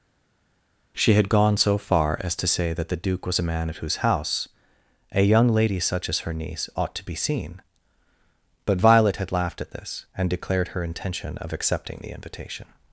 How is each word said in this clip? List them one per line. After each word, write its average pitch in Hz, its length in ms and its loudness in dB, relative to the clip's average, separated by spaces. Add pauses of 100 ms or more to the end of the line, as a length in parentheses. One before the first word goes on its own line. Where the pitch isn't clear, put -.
(960)
She - 160 4
had 101 160 4
gone 104 280 4
so 104 200 2
far 78 440 2
as 87 140 -4
to 90 120 -4
say 85 240 0
that 80 160 -2
the 90 80 -2
Duke 92 300 -4
was 90 120 -2
a 87 60 0
man 82 240 -2
at 82 80 -6
whose - 220 -6
house 90 500 -2 (640)
a 95 100 2
young 110 320 6
lady 110 240 2
such 90 320 -2
as 87 100 -4
her 82 140 -6
niece 80 420 -8
ought 87 200 -4
to - 80 -10
be 82 120 -6
seen. 87 460 -4 (1000)
But 92 180 2
Violet 110 380 6
had 92 140 -4
laughed 90 280 -2
at - 120 -8
this, - 340 -12 (100)
and 92 140 0
declared 90 400 -2
her 87 140 -4
intention 82 540 -6
of 82 140 -8
accepting - 500 -4
the - 100 -10
invitation. - 560 -12 (240)